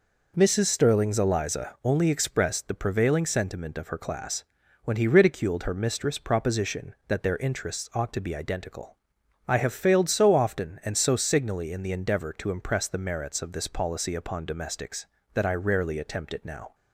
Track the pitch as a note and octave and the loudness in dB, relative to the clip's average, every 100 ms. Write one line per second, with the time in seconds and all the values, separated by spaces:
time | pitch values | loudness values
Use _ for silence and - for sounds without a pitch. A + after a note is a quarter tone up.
0 | _ _ _ E3 F#3+ - G3 - B2 G#2+ | _ _ _ 4 4 4 0 4 6 6
1 | G#2 G#2 F#2+ F2 D2+ - - - A#2+ D3 | 2 2 2 2 0 -6 -8 -4 0 2
2 | E3+ D3 - - F2+ - - G2 G2+ G2+ | 2 2 0 0 0 -2 -6 -4 -2 2
3 | A#2+ D#3+ E3 - F#2+ F2+ E2 D2+ D#2+ E2 | 2 2 0 -2 -2 -6 -8 -10 -8 -8
4 | - D2 - - _ _ _ _ - A2 | -6 -8 -8 -10 _ _ _ _ -4 0
5 | A2+ E3+ F#3+ - G#2 F2 G#2 F#2 A2+ - | 6 8 8 4 -2 0 -2 -2 -4 -2
6 | C#3+ - - A2+ B2+ A2+ G2 - - - | -6 -6 -2 0 2 0 -2 -6 -12 -20
7 | - G2+ F#2+ F2+ C3+ C3 - - - A#2 | -4 0 0 0 -2 -4 -6 -8 -6 -4
8 | A#2+ - F#2+ D2+ D#2+ F#2 - - - _ | -2 -4 -4 -6 -4 -6 -6 -14 -16 _
9 | _ _ _ _ - B2 B2+ - F#3 F#3 | _ _ _ _ -2 0 0 0 4 4
10 | F3 - G#3+ D#3+ A#2 - F2 F#2+ G#2+ G#2 | 4 6 6 6 2 -2 -8 -6 -4 0
11 | - A#2+ - D#3 A#2+ F#2 D#2+ F#2 F#2+ F#2 | 2 2 2 0 0 -4 -4 -4 -4 -2
12 | F#2 G2+ D#2+ - G#2 F#2 - G2+ - F#2 | 0 0 -2 -6 -4 -4 -2 -2 -2 -4
13 | F#2+ E2+ D2 - E2+ E2+ - - F2 E2 | -4 -4 -6 -8 -8 -8 -6 -4 -4 -2
14 | - E2+ - F2+ D#2 E2 D2+ - C#2+ - | -4 -6 -6 -8 -6 -6 -6 -10 -10 -12
15 | - _ _ - G2 F2+ G2+ F#2+ E2+ D#2 | -16 _ _ -2 0 0 2 2 0 -4
16 | D2 F2 D#2 E2 E2 D2 - _ _ | -6 -8 -8 -10 -10 -14 -14 _ _